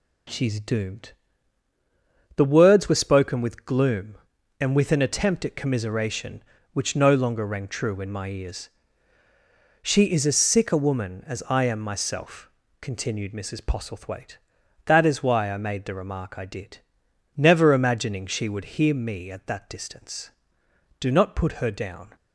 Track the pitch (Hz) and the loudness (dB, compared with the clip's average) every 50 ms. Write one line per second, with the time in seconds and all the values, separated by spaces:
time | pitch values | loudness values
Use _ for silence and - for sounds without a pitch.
0 | _ _ _ _ _ - - - 131 113 101 107 107 - 127 110 98 92 98 110 | _ _ _ _ _ -14 -4 -4 -2 -2 -2 -4 -4 -2 -2 -2 -2 -6 -10 -14
1 | - - - _ _ _ _ _ _ _ _ _ _ _ _ _ _ _ _ _ | -18 -20 -20 _ _ _ _ _ _ _ _ _ _ _ _ _ _ _ _ _
2 | _ _ _ _ _ _ - - 147 135 143 160 175 190 208 202 - - 160 - | _ _ _ _ _ _ 0 0 2 6 8 8 10 10 8 6 4 2 0 0
3 | - - 147 139 135 - 143 123 120 117 107 - _ - 131 127 135 135 117 98 | 2 4 4 4 4 2 -2 -4 -4 -4 -6 -8 _ -2 0 2 2 2 0 -2
4 | 101 107 101 - _ _ _ _ _ _ _ _ 139 135 135 143 139 - 160 143 | -6 -10 -18 -20 _ _ _ _ _ _ _ _ -4 0 2 2 2 2 2 2
5 | 135 123 - - - 202 180 - - 135 _ - - 139 131 120 110 110 107 110 | 2 0 0 -2 0 0 0 -2 -4 -8 _ -6 -4 -2 -2 -2 -2 -4 -4 -4
6 | 110 110 - - - 101 98 104 _ _ _ _ _ _ _ - 131 - - 147 | -4 -4 -6 -8 -10 -12 -16 -16 _ _ _ _ _ _ _ -4 -4 -2 0 4
7 | 139 139 143 131 127 120 117 110 107 101 104 98 98 95 - - 131 113 98 95 | 6 6 6 6 2 0 -2 -4 -4 -4 -4 -6 -6 -10 -8 -4 -4 -4 -4 -4
8 | 98 95 101 98 95 98 98 95 92 90 87 - - - _ _ _ _ _ _ | -6 -6 -6 -6 -6 -6 -8 -8 -10 -10 -12 -14 -16 -18 _ _ _ _ _ _
9 | _ _ _ _ _ _ _ _ _ _ _ _ _ _ _ _ _ - - 196 | _ _ _ _ _ _ _ _ _ _ _ _ _ _ _ _ _ 2 4 4
10 | 208 - 185 147 131 151 135 - - - - 226 220 - 180 151 139 147 139 123 | 4 4 2 0 0 0 0 2 0 4 2 2 2 2 0 0 2 0 0 0
11 | 104 87 92 98 - - 123 - - - 135 131 127 123 113 107 107 104 101 - | -4 -6 -8 -12 -10 -10 -10 -10 -4 -2 0 0 0 0 -2 -4 -6 -6 -6 -6
12 | - - - 85 80 - - - - _ _ _ _ _ _ _ - - 120 - | -6 -6 -6 -8 -10 -12 -18 -20 -20 _ _ _ _ _ _ _ -10 -10 -8 -6
13 | - 123 110 104 101 98 107 107 101 - 117 110 _ - - - - - 107 - | -6 -6 -4 -4 -6 -8 -8 -10 -10 -10 -12 -8 _ -6 -6 -6 -6 -12 -14 -14
14 | - - 101 - - - - _ _ _ _ _ _ _ _ _ _ - 156 165 | -10 -10 -12 -12 -12 -20 -20 _ _ _ _ _ _ _ _ _ _ 4 4 6
15 | 160 160 139 - - 127 120 113 104 101 98 101 104 104 104 98 101 - 95 95 | 6 4 0 0 0 0 0 2 0 -2 -4 -6 -6 -6 -6 -6 -8 -8 -10 -8
16 | 92 95 98 92 92 90 - - 95 95 - 98 98 _ - - _ _ _ _ | -8 -10 -10 -10 -10 -12 -12 -14 -14 -12 -12 -14 -14 _ -20 -20 _ _ _ _
17 | _ _ _ _ _ _ _ - 139 160 180 160 165 151 139 131 127 123 123 113 | _ _ _ _ _ _ _ 4 6 6 6 8 8 6 6 6 4 2 0 0
18 | - 113 101 95 95 95 - - 120 107 104 101 92 - - - 156 151 147 131 | -2 -6 -6 -6 -8 -8 -6 -4 -4 -4 -4 -6 -8 -8 -2 0 2 2 2 0
19 | 117 113 104 90 87 95 92 92 _ - 110 98 - _ - 98 - - - - | -4 -6 -6 -8 -10 -12 -14 -12 _ -8 -8 -8 -8 _ -14 -14 -14 -14 -16 -20
20 | _ - - - - - _ _ _ _ _ _ _ _ _ _ _ _ _ _ | _ -14 -14 -14 -14 -16 _ _ _ _ _ _ _ _ _ _ _ _ _ _
21 | - 131 127 170 208 - - - 170 151 - - 131 113 104 - 110 92 87 101 | -2 2 4 4 4 2 0 -2 -2 -2 -2 -2 -4 -4 -4 -4 -8 -8 -8 -14
22 | - 110 - _ _ _ | -18 -20 -20 _ _ _